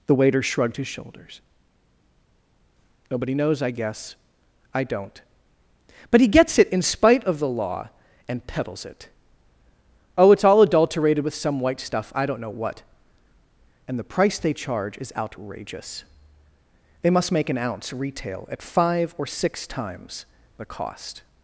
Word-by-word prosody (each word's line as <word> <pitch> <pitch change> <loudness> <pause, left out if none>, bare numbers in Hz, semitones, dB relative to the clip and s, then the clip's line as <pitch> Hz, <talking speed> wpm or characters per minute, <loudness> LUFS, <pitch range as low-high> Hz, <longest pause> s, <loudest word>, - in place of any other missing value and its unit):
The 145 - +6
waiter 135 0 +4
shrugged 120 -2 -1
his 135 -2 -6
shoulders. - - -14 1.7
"Nobody 130 +1 -3
knows, 145 0 0
I 125 -1 -1
guess. 110 -3 -8 0.6
I 130 +1 0
don't. 100 -6 -9 0.9
But 235 - +8
he 260 - +7
gets 320 +7 +6
it - - +8
in 185 -1 0
spite 225 - +5
of 180 -6 -2
the 145 - -1
law 120 -3 -5 0.4
and 120 0 -7
peddles - - -7
it. - - -18 1.1
Oh, 185 +3 +9
it's 205 - +5
all 200 +2 +8
adulterated 160 -5 +4
with 155 -1 -4
some 150 -3 -3
white 130 0 -3
stuff, 110 -4 -6
I 135 +1 -1
don't 140 -3 -5
know 110 -2 -9
what, - - -8 1.1
and 130 -1 -5
the 115 - -7
price 190 +1 +1
they 160 -4 -1
charge 110 -9 -6
is 135 -3 -11
outrageous. 105 -2 -10 1.0
They 170 - +3
must 180 0 +2
make 155 -3 0
an - - -2
ounce 120 +2 -6
retail 130 -8 -8
at - - -9
five 170 -1 0
or 145 - -5
six - - -4
times - - -10 0.3
the - - -12
cost. - - -11
140 Hz, 155 wpm, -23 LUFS, 125-175 Hz, 1.7 s, Oh